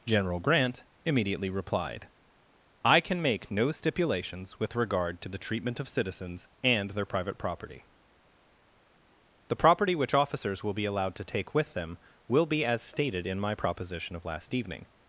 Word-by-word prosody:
General 100 -6 +2
Grant 125 +7 +3 0.2
immediately 105 - +1
replied: 95 -1 -4 0.8
I 160 - +9
can 175 +1 -2
make 140 -5 0
no 115 +8 +2
stipulations 95 - -2
with 110 +1 -3
regard 90 -7 0
to - - -8
the 95 - -7
treatment 115 +4 -4
of 145 - -5
citizens 90 -5 -3 0.2
and 110 -6 +4
their 100 0 -3
private - - -3
property... - - -7 1.7
The - - 0
property 175 +3 +6
which 135 -2 +1
officers 140 -9 +1
will 105 -1 -2
be 105 +1 -2
allowed 95 -3 -2
to 105 - -7
take 95 - -4
with 155 0 +1
them 85 -1 -7 0.3
will 165 - +5
be 155 -1 +1
as 120 -3 +1
stated 125 - -2
in 95 +1 -3
my 105 +1 -1
proposition 90 -1 -4
of 85 - -11
last 85 +7 -6
evening... 125 -2 -5
105 Hz, 165 wpm, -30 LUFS, 95-135 Hz, 1.7 s, I